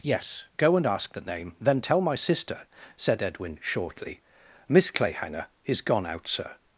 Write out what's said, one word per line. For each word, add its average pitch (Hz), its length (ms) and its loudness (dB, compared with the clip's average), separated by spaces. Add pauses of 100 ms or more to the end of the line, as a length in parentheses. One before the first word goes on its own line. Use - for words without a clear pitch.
"Yes. - 440 -4 (120)
Go 165 200 6
and 170 80 2
ask 98 280 -2
the - 80 -10
name, 87 400 -8
then 131 200 4
tell 170 200 4
my 160 140 0
sister," - 540 -2 (280)
said 110 260 0
Edwin 90 400 -6
shortly. - 600 -6 (460)
"Miss 180 220 6
Clayhanger 80 560 -2 (180)
is 98 160 0
gone 104 260 0
out, 82 220 -8
sir." - 300 -6 (200)